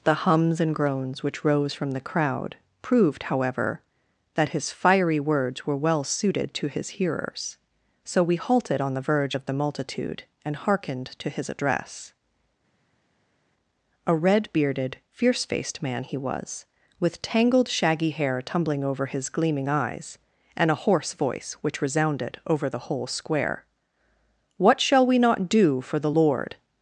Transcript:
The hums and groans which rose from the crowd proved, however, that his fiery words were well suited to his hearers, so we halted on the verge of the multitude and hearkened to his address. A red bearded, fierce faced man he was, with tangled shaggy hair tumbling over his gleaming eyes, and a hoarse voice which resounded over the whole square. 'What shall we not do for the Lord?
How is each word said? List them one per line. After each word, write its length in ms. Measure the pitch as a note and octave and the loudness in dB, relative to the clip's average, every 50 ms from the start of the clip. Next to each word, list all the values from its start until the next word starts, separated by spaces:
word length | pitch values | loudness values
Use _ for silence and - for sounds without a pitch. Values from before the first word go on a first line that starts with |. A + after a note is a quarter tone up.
| _ | _
The 100 | D#3+ D3+ | 2 0
hums 440 | - - F#3+ D#3+ D#3+ E3 E3 E3 D#3+ | 2 4 4 4 4 4 2 2 0
and 140 | E3+ D#3+ D3+ | 0 0 0
groans 480 | D3 D3 C#3+ C3+ C3+ C3 C3 C3 - | 0 0 -2 -2 -2 -4 -6 -8 -6
which 220 | - C#3+ C#3 - - | -6 -6 -6 -2 0
rose 300 | D3+ D3 D3 C#3+ C#3+ - | 2 2 2 0 -2 -4
from 180 | - D3 C#3 | -6 -6 -6
the 100 | C3 C3 | -6 -8
crowd 540 | - - - F3 D#3 C#3 B2 B2 C#3 - - _ _ _ _ _ | -8 -4 -2 0 0 0 -2 -4 -6 -10 -12 _ _ _ _ _
proved, 420 | - - B3+ B3 G#3 D3+ C3 - - | -2 2 4 4 4 4 2 -2 -6
however, 580 | - C#3+ C3 B2+ B2+ B2+ - A2+ G#2+ A2+ - _ _ _ _ _ _ _ _ _ _ _ | -2 -2 0 0 -2 -2 -2 -4 -4 -4 -8 _ _ _ _ _ _ _ _ _ _ _
that 160 | - D#3 - | -2 -2 0
his 220 | - D3 - - | -2 -6 -6 -6
fiery 480 | - - - F3+ F#3+ G3 F3+ E3 D#3 D3+ | -10 2 4 4 4 4 4 2 0 0
words 480 | C#3 D3+ D#3 C#3 C3 B2 B2+ - - | 0 0 0 0 0 -2 -4 -6 -6
were 80 | D3+ C#3+ | -4 -4
well 280 | C3+ D3 D#3+ E3 D3+ C#3 | -2 0 0 0 0 -2
suited 500 | - - - - G3 - C#3 C3+ C3+ - | -4 -4 -2 0 0 0 0 -4 -4 -6
to 120 | - - | -6 -6
his 220 | D3 - D3+ - - | -4 -4 -6 -8 -8
hearers, 680 | - - F#3+ E3+ C#3+ - - - _ - - - - _ _ _ _ _ _ _ _ _ _ | -6 -4 -2 -2 -2 -4 -6 -8 _ -10 -10 -10 -12 _ _ _ _ _ _ _ _ _ _
so 200 | - - F#3+ F3 | 0 2 2 2
we 120 | E3 F3 | 4 0
halted 460 | E3+ - - B3+ B3 - - D3+ C#3 | -2 2 2 2 2 2 0 -2 0
on 140 | C#3 C#3 C3 | 0 -2 -2
the 60 | C3 | -2
verge 340 | C3 - D3+ D3 C#3 C3+ - | 0 0 2 2 2 0 -4
of 120 | C3 - | -6 -4
the 80 | - C3+ | -4 -2
multitude 720 | C#3 D3 D3 - - - - - - - - - - - _ _ _ _ | -2 -2 -2 -2 -6 -10 -8 -6 -6 -6 -6 -8 -10 -14 _ _ _ _
and 100 | D3+ D3 | -8 -8
hearkened 520 | D3 - - G3+ F#3+ - - C3+ B2+ B2+ - - _ | -4 0 0 0 0 0 -6 -8 -8 -8 -12 -12 _
to 100 | - D3 | -8 -8
his 200 | - - C#3+ - | -6 -6 -8 -8
address. 640 | - - C#3+ C#3 - - - - - - - - _ _ _ _ _ _ _ _ _ _ _ _ _ _ _ _ _ _ _ _ _ _ _ _ _ _ _ _ _ _ _ _ _ _ _ _ _ _ _ | -6 -2 0 0 0 0 -2 -8 -16 -18 -18 -20 _ _ _ _ _ _ _ _ _ _ _ _ _ _ _ _ _ _ _ _ _ _ _ _ _ _ _ _ _ _ _ _ _ _ _ _ _ _ _
A 80 | - E3+ | 0 0
red 340 | D#3 D#3+ F#3+ G3+ A3 G#3+ - | 2 4 4 4 4 0 0
bearded, 460 | - D#3+ D3 C#3 C3+ C#3 C3 C3 - _ _ _ | 0 0 0 2 0 -2 -4 -6 -6 _ _ _
fierce 340 | _ - A#3+ B3 A#3+ - - | _ 0 2 2 2 0 -4
faced 380 | _ - - - - - - D#3+ | _ -4 -4 -4 -6 -8 -6 -4
man 220 | C3 B2 B2 B2+ | -4 -4 -4 -4
he 120 | - - | -6 -6
was, 480 | C3 C#3+ B2+ - - - - - - - _ _ _ _ _ _ _ | -4 -4 -4 -4 -4 -8 -10 -14 -16 -16 _ _ _ _ _ _ _
with 220 | F3 E3+ - - | -2 -2 -2 -4
tangled 480 | - - - A3+ A#3 B3 B3+ B3+ A#3+ - | -10 -2 2 4 4 6 4 4 2 2
shaggy 400 | - - F#3+ D#3+ D#3+ D3+ D#3+ D#3+ | 0 0 2 2 2 2 0 -2
hair 320 | C#3+ D#3 D3+ C3+ B2+ B2+ | 0 0 0 0 0 -2
tumbling 420 | B2+ - - F3 E3 D3+ D3 C#3 C#3 | -4 -2 -2 0 0 0 0 0 0
over 220 | C#3 C3+ C3 C3+ | -2 -2 -2 -4
his 240 | C3 - C#3 C3 - | -4 -4 -6 -6 -4
gleaming 400 | - E3 D#3+ E3 D3+ C#3 C3+ C#3 | -2 0 0 2 0 0 0 0
eyes, 480 | D3 D3 B2+ A#2 - - - - - _ _ _ _ _ _ _ _ | 0 0 0 -2 -6 -8 -12 -16 -18 _ _ _ _ _ _ _ _
and 140 | - E3+ D#3+ | 0 2 2
a 120 | D3+ - - | 2 2 2
hoarse 300 | A3 F#3+ D#3 - - - | 2 2 2 2 -4 -4
voice 400 | - D3+ B2+ - - - - - _ | -2 -2 -2 -2 -4 -10 -12 -14 _
which 220 | - D3+ - - D3 | -6 -6 -4 -2 -4
resounded 560 | C3+ C#3 D#3 D#3 D#3 D3 B2+ B2 - - - _ | -2 0 0 0 0 -2 -2 -6 -8 -8 -12 _
over 200 | - E3 C#3 D3 | -2 0 0 0
the 180 | C3+ - B2 - | -4 -4 -6 -6
whole 200 | - D#3 B2+ A2+ | -6 -6 -4 -4
square. 600 | - - - - - D#3+ C#3+ B2 - - - _ _ _ _ _ _ _ _ _ _ _ _ _ _ _ _ _ _ _ | -6 -6 -8 -4 -2 -2 0 0 -2 -4 -6 _ _ _ _ _ _ _ _ _ _ _ _ _ _ _ _ _ _ _
'What 240 | _ F3+ G#3+ C4+ - | _ 6 6 6 6
shall 240 | - - C#4 C4 B3+ | 2 4 6 6 6
we 140 | B3 B3+ B3 | 6 6 4
not 300 | A#3+ A#3 A3+ - F#3+ E3+ | 6 4 4 2 0 2
do 340 | - A3 G3+ D#3 C3 B2+ C3 | 6 6 6 6 4 2 -2
for 160 | - - D3+ | -2 -4 0
the 120 | C#3+ D3+ | 0 2
Lord? 460 | D3 D#3+ D#3+ D3+ C3 - - - - _ _ _ _ _ | 4 6 4 4 4 0 -4 -8 -10 _ _ _ _ _